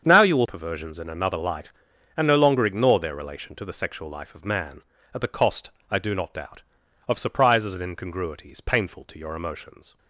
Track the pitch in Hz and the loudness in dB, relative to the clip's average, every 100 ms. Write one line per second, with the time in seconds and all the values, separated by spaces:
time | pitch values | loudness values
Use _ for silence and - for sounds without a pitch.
0 | 160 185 202 143 120 85 82 80 80 80 | 8 8 8 4 0 -2 -8 -6 -8 -10
1 | 82 82 92 85 87 78 - _ _ _ | -10 -2 -2 0 -2 -4 -10 _ _ _
2 | _ - 151 147 147 131 107 98 127 101 | _ -2 2 6 6 6 2 2 4 4
3 | 80 73 73 73 - 80 98 - 92 - | 2 -6 -10 -10 -14 -12 -10 -6 -8 -8
4 | 78 73 76 80 101 101 78 - _ _ | -10 -10 -14 -12 -4 -4 -4 -14 _ _
5 | _ 107 123 - 110 - - _ _ 98 | _ -8 -6 0 0 0 -12 _ _ -4
6 | 104 95 82 92 71 - _ _ _ _ | -2 -4 -6 -10 -12 -18 _ _ _ _
7 | - 117 117 - 131 117 107 90 90 87 | -4 -2 -2 2 4 4 0 -6 -8 -8
8 | 90 87 87 73 90 - - 120 95 - | -8 -6 -6 -8 -14 -10 -2 -2 -2 -10
9 | 71 80 78 80 85 73 - - - _ | -18 -12 -10 -6 -8 -10 -16 -18 -20 _